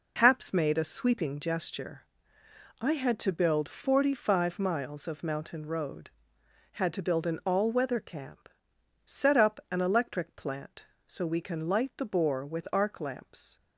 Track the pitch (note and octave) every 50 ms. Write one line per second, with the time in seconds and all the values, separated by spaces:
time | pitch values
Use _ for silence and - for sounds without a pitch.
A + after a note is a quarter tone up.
0 | _ _ _ - A#3 B3 C4 - - - - F3+ D#3+ D3+ D3+ D#3+ D#3 - - -
1 | - B3 A#3+ - E3+ C#3 C#3+ D3 - E3 E3 E3 - - - - C3+ - - -
2 | _ _ _ _ _ _ _ _ _ - - - - - _ _ A3 C4+ D#4+ C#4
3 | B3+ B3+ A#3 - - G3+ E3 - F3 E3 D#3 D3+ D3+ - - - - C4+ C4 C4+
4 | C#4 C#4 C#4 - - - G3 F3+ F3 F3+ - - G3 F#3+ E3+ D3 C3+ C#3 D3 D3+
5 | - F3 D3+ - - D#3+ D#3 D3+ D#3 - - D#3 D3+ D3+ D#3+ E3 D3+ C3+ - -
6 | D3 - _ _ _ _ _ _ _ _ _ _ _ _ _ - G3 F3 - G3
7 | E3 F3+ E3+ E3 D#3+ F3 D#3+ - _ F#3+ F3+ F#3+ G#3+ A3+ A3+ B3 B3+ B3+ B3+ G#3+
8 | - - - D3 C3+ C#3+ D3+ _ _ - _ _ _ _ _ _ _ _ _ _
9 | _ - - - - C#4 D4 C4 G#3+ G#3+ - - _ _ F#3 F3+ F3+ F#3 G3+ A#3
10 | B3 - - F3+ D#3+ _ _ - - D3 C3+ C#3 C#3 - _ - - _ _ _
11 | _ - - - F3+ D#3+ E3 E3+ E3 - F3 D#3+ D#3+ E3 F#3 A3 C4 C4 _ -
12 | C4+ G#3 - F3+ E3 D3+ C3+ C3 C#3 C#3+ D#3+ E3 - - - G3 G3+ G#3 - -
13 | D#3+ C#3 B2+ - - _ - - - - - _ _ _ _